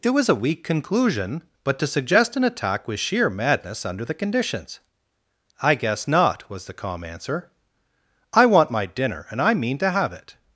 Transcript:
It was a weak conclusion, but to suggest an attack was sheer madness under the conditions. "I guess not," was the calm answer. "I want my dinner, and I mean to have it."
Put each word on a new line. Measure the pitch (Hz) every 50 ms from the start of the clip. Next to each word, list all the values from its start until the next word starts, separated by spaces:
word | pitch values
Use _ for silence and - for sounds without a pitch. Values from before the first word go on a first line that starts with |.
| -
It | 233
was | 254 285 262 -
a | 156
weak | 104 110 139 165 - -
conclusion, | - 165 156 139 - 185 233 262 233 143 104 95 92 127 170 - _ _ _ _
but | 139 135 -
to | 156
suggest | 139 - 139 131 123 175 214 240 233 -
an | 269 254
attack | 240 247 - - 98 98 104 -
was | - 107 98
sheer | - - 190 240 233 139
madness | 92 98 113 139 139 - - 90 - - -
under | 95 90 95 117
the | - -
conditions. | - 202 208 208 254 226 - - 98 80 - - - _ _ _ _ _ _ _ _ _ _ _ _ _ _ _ -
"I | - 147 151
guess | 117 120 110 107 - -
not," | - 147 175 180 120 - - - -
was | 98 92 -
the | - 92
calm | - - 98 87 85 87
answer. | 82 82 85 - - 143 175 175 _ _ _ _ _ _ _ _ _ _ _ _ _ _ _ _ _ -
"I | 220 247
want | 240 208 170 151 -
my | 120 110 101
dinner, | 92 - - 131 123 90 73 82 -
and | - 117
I | 151 208 233
mean | 180 117 226 -
to | - 190 190
have | 180 202 165 110
it." | 87 - _ - - _ _ _ _